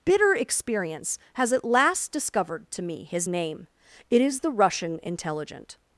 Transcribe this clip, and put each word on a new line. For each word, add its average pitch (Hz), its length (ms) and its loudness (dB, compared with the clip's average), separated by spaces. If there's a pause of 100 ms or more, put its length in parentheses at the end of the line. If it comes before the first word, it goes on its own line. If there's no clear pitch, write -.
Bitter 392 300 4
experience 190 840 -4 (140)
has 247 200 0
at 254 100 0
last 262 480 2
discovered 190 600 -4
to - 100 -8
me 170 260 -8
his 175 220 -4
name. 170 400 -4 (420)
It 240 120 6
is 269 180 2
the 320 120 0
Russian 180 520 2
intelligent. 151 760 -8 (180)